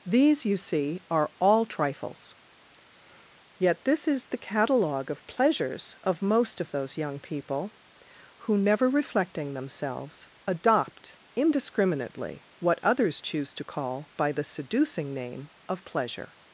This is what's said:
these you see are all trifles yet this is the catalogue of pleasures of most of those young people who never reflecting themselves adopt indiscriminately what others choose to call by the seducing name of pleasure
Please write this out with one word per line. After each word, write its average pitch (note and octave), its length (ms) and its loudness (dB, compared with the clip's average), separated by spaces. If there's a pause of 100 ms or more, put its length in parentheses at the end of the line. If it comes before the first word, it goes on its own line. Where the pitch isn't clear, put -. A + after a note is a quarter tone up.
these C#4 400 4
you G3+ 120 2
see D#3+ 440 -2 (100)
are D#3 280 2
all A3 260 6
trifles - 680 -4 (1200)
yet F3+ 280 2
this D4+ 220 2
is C#4 200 0
the - 100 -4
catalogue G3+ 760 0
of - 160 -8
pleasures - 760 0
of F3 180 0
most A3 380 2
of F3 120 -6
those C3+ 260 -4
young D3 220 -4
people D3 520 -6 (680)
who G#3+ 180 0
never G#3 320 4
reflecting F3+ 640 -2
themselves C3+ 760 -8 (200)
adopt F#3+ 680 2 (200)
indiscriminately F3+ 1080 0 (160)
what E3+ 220 2
others G#3+ 400 2
choose D3 320 -6
to - 100 -10
call C3+ 540 -6
by D3 140 0
the D3 120 -4
seducing D#3 720 -4
name C3 380 -10 (180)
of F#3 160 -6
pleasure - 500 -6 (200)